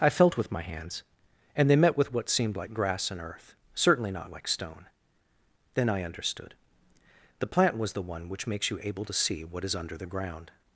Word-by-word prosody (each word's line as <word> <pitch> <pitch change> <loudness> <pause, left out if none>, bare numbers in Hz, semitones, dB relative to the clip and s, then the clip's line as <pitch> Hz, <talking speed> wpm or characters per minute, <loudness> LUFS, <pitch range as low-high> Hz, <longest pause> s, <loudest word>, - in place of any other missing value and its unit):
I 150 - +9
felt 180 +2 +6
with 115 - -2
my 85 - -4
hands, 85 0 -8 0.5
and 145 -1 +5
they 145 - +9
met 165 +2 +7
with 140 -1 +2
what 120 -2 -2
seemed 110 -5 +2
like 110 - -8
grass 100 -2 0
and 90 -4 -8
earth, 80 0 -13 0.2
certainly 110 -4 +5
not 95 -5 -8
like - - -14
stone. - - -2 0.9
Then 125 -3 +3
I 100 -3 0
understood. 85 -1 -5 0.8
The - - -2
plant 185 -7 +4
was 110 -3 -3
the 100 - -4
one 85 -2 -9
which 95 +6 -7
makes 105 -2 -1
you - - -5
able 105 0 -5
to 100 - -10
see 80 - +2
what 90 +3 -9
is 95 - 0
under 85 -1 -8
the 95 - -9
ground! 85 -3 -7
100 Hz, 210 wpm, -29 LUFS, 85-115 Hz, 0.9 s, I